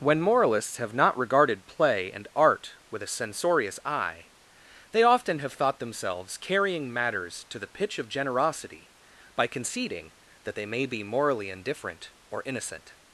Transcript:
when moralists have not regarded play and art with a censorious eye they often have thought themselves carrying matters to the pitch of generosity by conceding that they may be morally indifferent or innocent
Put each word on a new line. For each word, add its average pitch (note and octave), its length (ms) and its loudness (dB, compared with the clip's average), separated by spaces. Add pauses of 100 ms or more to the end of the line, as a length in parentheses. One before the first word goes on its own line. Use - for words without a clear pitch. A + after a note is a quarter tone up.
when D3+ 180 4
moralists E3+ 580 4
have A#2 180 -6
not D#3 200 4
regarded B2+ 520 4
play G#2 440 2
and G2+ 240 -12
art C3+ 420 4 (120)
with G#2 140 -8
a G2 100 -8
censorious A#2 720 0
eye F#2+ 460 -4 (640)
they A3+ 100 6
often A#3+ 360 4
have C#3 140 -6
thought C3+ 240 0
themselves F#2+ 600 -6
carrying F3+ 540 -2
matters A2 580 -2
to A#2 100 -10
the G2+ 140 -10
pitch - 260 -4
of B2 100 -8
generosity C3+ 840 -2 (420)
by A#2+ 100 4
conceding A#2+ 680 -6 (300)
that - 140 -8
they G#2 100 -6
may A#2+ 200 -2
be A#2 180 -6
morally A#2 460 0
indifferent F#2 640 -8 (160)
or G#2+ 160 -6
innocent - 480 -8 (200)